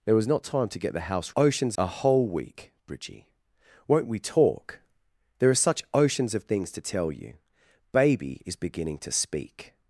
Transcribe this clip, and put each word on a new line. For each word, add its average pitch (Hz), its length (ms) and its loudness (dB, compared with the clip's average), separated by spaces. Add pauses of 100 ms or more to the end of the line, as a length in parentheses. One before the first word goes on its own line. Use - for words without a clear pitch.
There 110 100 4
was 110 120 2
not 143 160 0
time 127 260 -2
to 90 100 -10
get - 140 -4
the 82 80 -6
house 90 360 -6
oceans. 135 420 2
A 92 80 2
whole 131 420 2
week, - 440 -8 (140)
Bridgie! - 480 -16 (520)
Won't 143 220 2
we 113 100 -4
talk! - 640 2 (580)
There 131 120 6
are 131 40 4
such - 300 0 (100)
oceans 135 400 2
of 107 100 -4
things 98 280 -2
to - 100 -12
tell 85 300 -4
you. 58 220 -14 (580)
Baby 131 540 0
is 90 100 -8
beginning 80 440 -6
to - 120 -10
speak!" - 640 -8 (140)